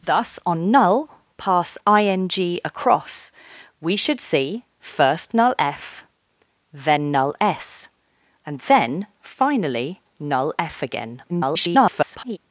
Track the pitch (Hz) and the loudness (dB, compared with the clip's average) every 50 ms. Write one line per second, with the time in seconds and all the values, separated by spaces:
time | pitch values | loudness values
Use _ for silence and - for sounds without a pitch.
0 | _ - 156 190 233 - - - _ 175 170 165 170 196 240 285 220 180 196 262 | _ 2 0 0 0 -2 -8 -6 _ -4 -2 0 0 4 4 6 6 6 4 2
1 | 311 - - _ _ _ _ - - 196 185 175 170 - - - _ 202 208 208 | -2 -6 -16 _ _ _ _ -6 -2 2 2 2 2 0 -8 -2 _ 4 4 6
2 | 208 202 190 185 185 180 - 190 185 175 175 - - - _ - - 254 - 160 | 4 2 0 0 -2 -2 -2 -2 -2 -2 -4 -4 -6 -10 _ -2 2 2 2 2
3 | - - - - - - _ - - - - - - - _ _ 156 165 202 208 | 0 -8 -12 -12 -12 -14 _ -20 -20 -20 -20 -20 -20 -20 _ _ -4 -2 -2 0
4 | - - 294 247 - - - 143 135 139 196 240 _ _ _ _ - - - - | 0 -2 -2 -2 -2 0 0 0 0 0 -4 -10 _ _ _ _ -20 -12 0 2
5 | 143 131 151 175 - - - 226 233 254 - - 151 143 143 - - - - - | 4 4 4 0 -4 -2 2 2 4 4 2 2 -2 -2 -2 -8 -14 -18 -18 -20
6 | - _ _ _ _ _ _ _ _ _ _ _ _ _ - 143 131 156 151 147 | -20 _ _ _ _ _ _ _ _ _ _ _ _ _ -20 -4 0 2 2 2
7 | 147 147 143 135 135 143 - - 214 202 160 - - - - - - - _ _ | 2 0 0 0 0 0 -2 0 0 0 0 -4 -8 -8 -8 -10 -10 -16 _ _
8 | _ _ _ _ _ _ _ _ _ 151 147 131 - - - 240 139 117 135 175 | _ _ _ _ _ _ _ _ _ -12 -12 -10 2 2 4 4 4 0 -4 -6
9 | 202 _ _ _ _ - - - 254 285 294 247 180 143 123 117 123 151 190 _ | -6 _ _ _ _ -20 -2 -2 0 0 2 0 0 0 -2 -2 -4 -6 -8 _
10 | _ _ _ _ 151 143 143 127 131 143 - - 170 147 - - 151 127 - - | _ _ _ _ -4 -2 0 0 0 -2 -2 -4 -6 -6 -6 -8 -8 -6 -6 -8
11 | 113 113 120 127 - _ 175 175 156 135 156 180 - 175 170 - 240 180 - - | -8 -10 -14 -16 -10 _ -4 -2 -2 -2 -2 -2 -2 2 4 4 4 4 4 0
12 | - - - - - 247 214 - _ _ | -2 -2 -2 -14 -10 -10 -10 -10 _ _